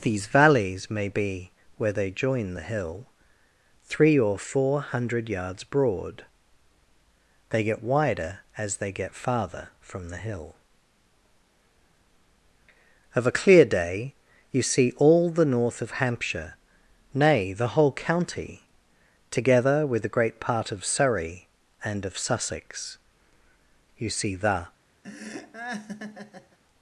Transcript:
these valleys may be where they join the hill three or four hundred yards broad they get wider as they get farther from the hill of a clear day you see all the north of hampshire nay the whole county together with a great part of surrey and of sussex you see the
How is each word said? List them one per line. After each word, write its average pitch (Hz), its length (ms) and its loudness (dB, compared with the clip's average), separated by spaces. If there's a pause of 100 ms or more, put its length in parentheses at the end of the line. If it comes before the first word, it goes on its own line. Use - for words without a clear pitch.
these 107 240 -2
valleys 120 640 4
may 104 200 -4
be 95 420 -6 (260)
where 110 140 0
they 98 200 -2
join 113 440 -4
the 85 80 -10
hill 92 460 -8 (800)
three 156 320 4
or 104 200 2
four 139 440 0
hundred 120 460 -4
yards 92 360 -6
broad 92 600 -2 (1300)
they 113 140 0
get 107 200 -2
wider 110 560 0 (180)
as 104 200 -6
they 101 140 -6
get 92 220 -8
farther - 580 -6 (100)
from 90 280 -12
the 87 80 -10
hill 87 380 -10 (2500)
of 120 100 2
a 127 60 4
clear 175 340 8
day 101 480 -2 (380)
you 127 100 2
see 123 360 2
all 170 320 6
the 160 160 2
north 120 360 0
of - 160 -8
hampshire 113 600 -4 (540)
nay 131 420 2
the 117 160 -2
whole 147 220 4
county - 760 -4 (640)
together 127 560 2
with 113 180 -2
a - 80 -6
great 113 260 0
part 113 320 -4
of 98 140 -10
surrey 92 640 -2 (360)
and 101 220 -6
of - 140 -8
sussex - 800 -6 (1000)
you 107 140 -6
see 98 240 -4
the 90 320 -2 (2250)